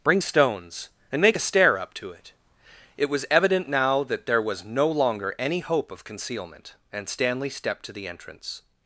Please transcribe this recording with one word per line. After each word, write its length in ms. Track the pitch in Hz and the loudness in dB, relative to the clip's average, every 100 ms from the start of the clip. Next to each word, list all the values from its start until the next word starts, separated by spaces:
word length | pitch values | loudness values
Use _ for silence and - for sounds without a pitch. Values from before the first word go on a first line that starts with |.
Bring 180 | 147 190 | 4 2
stones, 680 | - 160 135 101 85 - - _ _ | 4 4 4 2 -10 -16 -16 _ _
and 100 | 143 | 4
make 160 | 202 | 4
a 40 | 196 | 4
stair 400 | - 190 175 98 | 0 6 6 4
up 160 | 90 | -4
to 160 | - 95 | -10 -12
it." 220 | 87 - _ _ _ - - - - | -14 -20 _ _ _ -20 -20 -20 -2
It 100 | 143 | 0
was 200 | 143 123 | 0 2
evident 380 | 156 185 185 147 | 4 4 2 0
now 360 | 139 131 135 | 0 2 2
that 220 | 131 110 - | 0 -4 0
there 160 | 117 | 0
was 220 | 107 98 | 0 -6
no 240 | 104 123 156 | -4 0 2
longer 460 | 151 127 107 98 - | 2 0 0 -6 -4
any 220 | 131 175 | -4 -4
hope 300 | - 165 - | -2 -2 -2
of 140 | 95 | -12
concealment, 680 | - 107 - 113 87 73 - - _ | -14 -12 -8 -8 -8 -14 -20 -20 _
and 160 | 104 98 | -10 -10
Stanley 420 | - 127 127 139 | -2 -2 0 -6
stepped 340 | - 117 101 - | -6 -6 -6 -10
to 60 | |
the 160 | 101 95 | -12 -12
entrance. 540 | 87 - 82 - - _ _ | -12 -16 -16 -14 -16 _ _